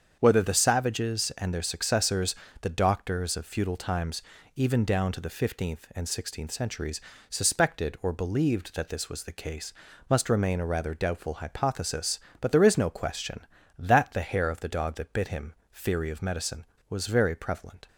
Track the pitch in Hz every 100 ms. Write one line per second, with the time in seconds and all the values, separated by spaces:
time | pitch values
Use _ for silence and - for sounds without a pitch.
0 | _ _ 120 110 95 - - 123 127 113
1 | 113 113 - - 95 87 - - - 110
2 | - 98 92 - - - 98 82 95 101
3 | - 90 90 87 - - 92 90 - 87
4 | 82 - - - - - 131 127 104 95
5 | 95 92 90 - 120 - 90 80 - -
6 | 85 - - - 78 - 120 - 78 78
7 | - - - - - - 160 - 78 -
8 | 95 82 90 117 156 107 - - 80 -
9 | - 82 - - 80 78 - - - -
10 | - 131 - 107 98 90 85 82 78 80
11 | 90 85 80 78 76 - 135 - 90 80
12 | - - - - 131 151 208 190 90 -
13 | - - - - - - _ - 90 127
14 | - 101 85 98 82 82 78 85 80 80
15 | 78 110 95 78 73 - _ - - 85
16 | 80 78 95 87 - 78 - _ _ 101
17 | 92 117 98 80 - 87 - - -